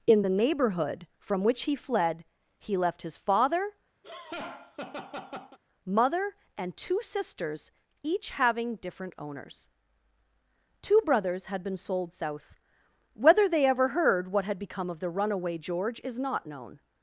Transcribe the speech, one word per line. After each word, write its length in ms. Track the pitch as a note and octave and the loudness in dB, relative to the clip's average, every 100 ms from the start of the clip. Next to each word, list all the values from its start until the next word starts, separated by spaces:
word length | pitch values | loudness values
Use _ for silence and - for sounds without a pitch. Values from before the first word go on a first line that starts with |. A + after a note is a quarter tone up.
| - | 6
In 160 | G#3+ | 4
the 80 | G3 | 4
neighborhood 760 | F#3+ B3 D4+ A#3+ F3+ D3 - - _ | 2 2 2 0 0 -4 -4 -12 _
from 260 | - F#3+ | -4 0
which 200 | G3+ B3 | 2 0
he 120 | - C#4+ | -2 -4
fled 480 | - A3+ E3 E3 - _ _ _ | 0 2 2 -2 -12 _ _ _
he 180 | - F#3+ | -4 0
left 260 | F3 - | 0 -2
his 140 | E3 - | -10 -6
father, 560 | - G3 C4 E4+ G#4 _ _ _ - D#5+ B5 E4+ - - - - - C#4+ - C#4 - - - - _ _ | 2 4 4 2 -2 _ _ _ -18 -16 -10 -8 -8 -12 -18 -12 -10 -10 -10 -12 -10 -14 -14 -20 _ _
mother 500 | - G3+ B3+ E4+ G4+ - _ - | -2 2 2 2 -2 -6 _ -8
and 180 | F#3 | -8
two 240 | - - F#4 | -6 -2 -2
sisters, 680 | - - F#4 - E3 D3+ - _ _ _ | 0 -2 -4 -4 -6 -6 -10 _ _ _
each 280 | D4+ F#4+ - | -4 -4 -4
having 440 | - B3 A3+ A#3 | 2 2 2 -4
different 380 | A3 F3+ - F#3 - | -4 -8 -8 -12 -8
owners. 520 | D3 C#3+ - - - _ _ _ _ _ _ _ _ _ _ _ | -10 -10 -12 -14 -16 _ _ _ _ _ _ _ _ _ _ _
Two 200 | - G#4+ | 4 4
brothers 420 | A4 A#3+ F#3 F3+ - | 6 2 2 -4 -4
had 160 | F#3+ | -6
been 140 | F#3 F#3+ | -4 -4
sold 360 | - F#3 E3+ | -2 -2 -2
South. 420 | - D#3 D3 - - _ _ _ _ _ | -4 -4 -6 -12 -20 _ _ _ _ _
Whether 360 | - C4+ G4 G4 | 4 6 8 6
they 160 | D#4 | 4
ever 240 | C4+ B3+ B3+ | 4 4 2
heard 420 | C4 D4 F#3 F#3 | 4 4 4 2
what 140 | G3 | -2
had 120 | F#3 F#3+ | 0 -4
become 320 | G3+ - F3 | -6 -6 -6
of 100 | D#3+ | -4
the 100 | F3 | -4
runaway 480 | F3 G#3 G3 F3 E3 | -2 0 0 -2 -4
George 420 | F3+ F3 G#3 A#3 | -2 -2 -2 -4
is 160 | C4 A#3 | -8 -4
not 260 | C4+ A#3 | -2 -4
known. 340 | D3+ C#3+ A2+ C#3+ _ _ | -6 -12 -12 -16 _ _